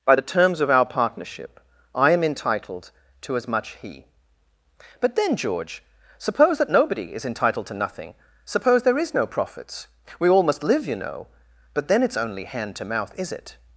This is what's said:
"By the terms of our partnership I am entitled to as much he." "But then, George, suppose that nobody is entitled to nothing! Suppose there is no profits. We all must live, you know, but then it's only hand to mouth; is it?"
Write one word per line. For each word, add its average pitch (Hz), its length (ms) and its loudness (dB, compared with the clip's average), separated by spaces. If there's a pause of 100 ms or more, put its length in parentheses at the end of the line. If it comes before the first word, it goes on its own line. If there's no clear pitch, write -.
"By 135 120 8
the 135 100 6
terms 180 380 2
of 143 100 0
our 127 160 6
partnership - 720 -6 (340)
I 139 180 4
am 175 120 2
entitled 110 680 -4 (300)
to 131 140 -6
as 120 120 -4
much 113 340 -4
he." 73 240 -16 (920)
"But 240 160 0
then, 392 200 2
George, 90 480 -6 (340)
suppose 311 400 2
that - 120 -2
nobody 185 420 2
is 107 120 -8
entitled 117 420 0
to 110 80 -8
nothing! 98 400 -6 (300)
Suppose 247 400 2
there 254 140 2
is 320 140 -4
no 123 140 0
profits. - 600 -8 (300)
We 175 100 2
all 190 140 6
must 151 220 0
live, 240 220 2
you 123 100 -4
know, 87 320 -10 (460)
but 143 140 -4
then 220 140 4
it's 247 140 -2
only 107 280 -4
hand 104 320 -8
to - 80 -8
mouth; 107 340 -4
is 185 140 -6
it?" - 260 -14 (180)